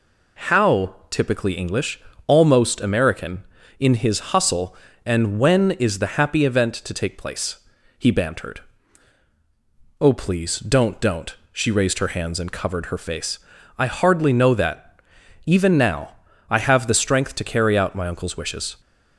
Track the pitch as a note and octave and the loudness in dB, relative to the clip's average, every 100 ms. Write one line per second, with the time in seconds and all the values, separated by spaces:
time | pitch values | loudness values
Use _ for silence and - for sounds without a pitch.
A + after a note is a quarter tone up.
0 | _ _ _ - - F3+ G#3 G#2+ F#2+ - | _ _ _ -14 0 2 4 2 0 -8
1 | _ - - G#2+ G2+ F2 F2+ G#2+ - - | _ -4 -2 -2 -2 -4 -4 -4 -4 -10
2 | - - - D3 D#3+ B2+ A#2 - G2+ G#2 | -18 -10 2 6 6 6 4 -2 -2 2
3 | C3 F#2+ E2 F#2 - _ - _ C3+ A#2+ | 2 0 -8 -10 -14 _ -20 _ 0 2
4 | B2 G#2 - F#3 - F2 F#2 - - _ | 0 -2 -2 0 0 -2 -6 -10 -20 _
5 | - A#2 A2 G#2 C#3 F#3 G3 - A#2+ G2 | -2 0 0 2 2 4 2 0 -2 -2
6 | G2+ - D3 D#3+ C#3 B2 A#2 - - - | -4 -2 -2 0 0 0 -2 -4 -12 -6
7 | G2 - - - - - _ _ _ _ | -6 -6 -12 -10 -10 -10 _ _ _ _
8 | B2+ G2 E2 D#2+ - - - _ _ _ | 0 2 -4 -8 -14 -16 -20 _ _ _
9 | _ _ _ _ _ _ _ _ - _ | _ _ _ _ _ _ _ _ -20 _
10 | D3 B2 - F2 E2 - A2 C3 A2+ - | 4 4 -2 -4 -4 -8 0 2 2 0
11 | G#2+ E2+ - - _ - - G#2 F#2+ - | -2 -2 -10 -18 _ -4 0 2 0 0
12 | F#2+ F#2 E2+ E2+ F2 - F#2+ F2 E2 F2+ | -4 -4 -4 -6 -6 -6 -6 -6 -6 -8
13 | - D#2+ - - _ - - - B2 - | -6 -8 -8 -10 _ -20 -20 -6 -4 2
14 | F3+ F3 D3+ B2 B2+ A2+ E2 - - _ | 2 4 2 4 4 4 0 -4 -18 _
15 | _ - _ - - F#3 G3 D#3+ A#2 D2 | _ -20 _ -10 0 2 4 4 2 0
16 | - - _ _ _ A2 C3+ C3 A#2+ A2 | -10 -18 _ _ _ -2 2 2 2 -2
17 | - C3+ C3+ - A2 A#2+ A2 G#2 F#2+ G2 | 2 0 0 -8 -4 0 2 2 0 -2
18 | F2 F2 F2+ - D2+ - - - _ _ | -6 -6 -8 -8 -10 -8 -12 -12 _ _
19 | _ | _